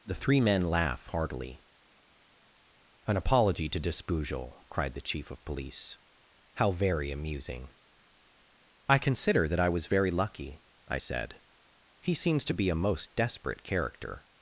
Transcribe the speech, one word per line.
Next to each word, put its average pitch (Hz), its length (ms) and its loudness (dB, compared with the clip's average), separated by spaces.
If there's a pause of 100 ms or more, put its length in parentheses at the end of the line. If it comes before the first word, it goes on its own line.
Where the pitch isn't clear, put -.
The - 100 -4
three 139 260 2
men 101 220 4
laugh 82 440 0
heartily. 67 560 -6 (1400)
"An 104 120 2
apology 92 520 2
to 82 100 -4
Despujol!" 73 800 -4 (120)
cried 69 240 -4
the 67 80 -10
Chief - 280 -6
of - 140 -16
Police. 67 540 -6 (580)
"How 107 160 2
very 87 400 0
amusing!" 69 580 -6 (1160)
"I 139 100 6
consider 131 500 2
that 82 120 2
I 90 80 4
was 85 200 0
very 95 220 4
lucky," 85 520 -4 (260)
I 67 120 -2
said. - 440 -4 (580)
"He 175 140 -2
seems 156 320 2
to - 80 0
be 92 160 2
a 80 60 2
most 95 400 0
desperate - 480 -2
character." - 640 -4 (140)